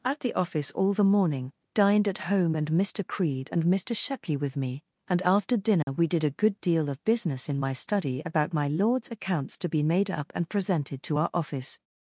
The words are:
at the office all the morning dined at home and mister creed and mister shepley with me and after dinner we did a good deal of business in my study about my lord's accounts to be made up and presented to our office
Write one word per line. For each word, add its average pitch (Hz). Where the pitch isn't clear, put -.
at 277
the 247
office 175
all 196
the 208
morning 170
dined 202
at 196
home 170
and 151
mister 180
creed 135
and 165
mister 190
shepley 220
with 139
me 131
and 180
after 202
dinner 190
we 160
did 156
a 147
good 208
deal 165
of 135
business 185
in 139
my 135
study 151
about 156
my 143
lord's 208
accounts 170
to 170
be 151
made 175
up 151
and 175
presented 170
to 147
our 160
office 147